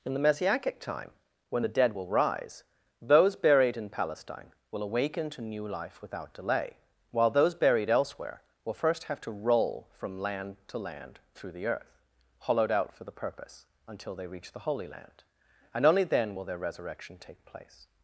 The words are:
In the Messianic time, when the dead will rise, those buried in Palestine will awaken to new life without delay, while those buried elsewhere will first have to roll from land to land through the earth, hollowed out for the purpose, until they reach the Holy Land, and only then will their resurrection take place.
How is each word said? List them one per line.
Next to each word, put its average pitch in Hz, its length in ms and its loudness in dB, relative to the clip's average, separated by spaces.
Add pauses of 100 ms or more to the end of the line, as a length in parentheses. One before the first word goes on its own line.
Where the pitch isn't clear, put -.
In 135 120 -4
the 139 40 -2
Messianic 180 600 2
time, 71 320 -8 (400)
when 120 120 0
the 107 140 -2
dead 120 220 4
will 95 120 -6
rise, 110 580 0 (360)
those 156 340 6
buried 135 440 6
in 107 100 -6
Palestine - 640 -6 (180)
will 104 120 -6
awaken 143 480 -2
to 135 120 -12
new 107 240 -6
life 90 360 -8
without 85 320 -10
delay, 98 420 -2 (360)
while 117 180 4
those 151 240 4
buried 120 340 4
elsewhere 117 540 0 (240)
will 110 80 -4
first 165 300 -2
have - 180 -8
to - 80 -8
roll 107 640 0
from 95 260 -8
land 98 360 -4 (120)
to 123 100 -8
land 76 420 -10 (140)
through 92 180 -12
the 90 140 -6
earth, - 360 -6 (380)
hollowed 113 300 0
out 104 240 0
for - 100 -12
the 95 140 -14
purpose, - 460 -10 (240)
until 104 260 -10
they 90 120 -8
reach 87 260 -12
the - 160 -8
Holy 120 180 -4
Land, - 380 -18 (480)
and 123 140 4
only 185 180 6
then 113 320 0
will 95 100 -6
their 90 140 -6
resurrection 87 580 -8
take - 280 -20
place. - 420 -18 (160)